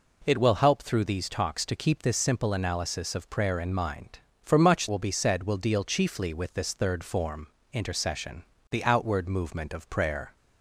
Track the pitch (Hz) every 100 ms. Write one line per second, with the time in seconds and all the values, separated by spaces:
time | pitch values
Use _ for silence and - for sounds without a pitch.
0 | _ _ - 123 120 101 139 147 - 117
1 | 107 95 - - 87 - - - 156 156
2 | 127 - - 123 110 95 92 87 87 -
3 | 85 92 - - 101 90 87 92 82 69
4 | - - _ _ - 151 170 170 - 101
5 | 101 - 117 95 92 98 110 104 95 -
6 | 190 - 92 80 87 - 92 - 98 87
7 | - 98 80 78 76 _ _ 123 92 85
8 | 90 76 - 60 - _ _ 117 120 120
9 | 110 98 90 95 85 85 76 85 - -
10 | 80 73 65 _ _ _